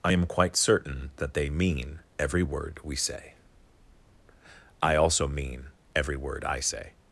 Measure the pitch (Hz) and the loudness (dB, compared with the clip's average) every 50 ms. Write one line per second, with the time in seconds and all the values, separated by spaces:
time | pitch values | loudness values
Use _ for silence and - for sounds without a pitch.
0 | - 90 90 90 87 85 - - 92 90 - - - - 110 87 - 71 67 65 | 4 4 4 4 4 2 4 2 2 2 4 2 4 4 4 4 4 -4 -8 -8
1 | 69 69 - - 76 69 - 76 73 71 73 82 90 92 80 65 - 71 76 80 | -8 -10 -6 -6 -6 -2 -2 -2 -2 0 2 2 2 2 2 0 -4 -8 -10 -12
2 | - _ _ - 73 71 73 85 90 71 69 71 - - - - - 78 67 65 | -16 _ _ -4 -2 0 2 2 2 2 0 -6 -6 -8 -12 -10 -8 -6 -4 -2
3 | - - - - - - - - _ - - - - _ _ _ - - - - | -2 -4 -4 -8 -12 -18 -20 -20 _ -20 -20 -20 -20 _ _ _ -20 -20 -20 -20
4 | - - - - _ - - - - - - - - - - _ - 80 78 76 | -20 -20 -20 -20 _ -20 -20 -20 -20 -20 -20 -20 -20 -20 -6 _ 2 4 6 6
5 | 80 82 80 - 73 69 71 71 69 65 62 64 65 67 - _ _ - - 78 | 6 4 4 2 0 -2 -2 -4 -6 -6 -8 -12 -14 -18 -20 _ _ -4 -2 -2
6 | 71 71 71 65 69 67 69 73 - - 71 62 - - - - - - - _ | 0 0 -4 -6 -6 -8 -8 -6 -4 -4 -4 -2 -4 -4 -4 -6 -12 -16 -20 _
7 | _ _ | _ _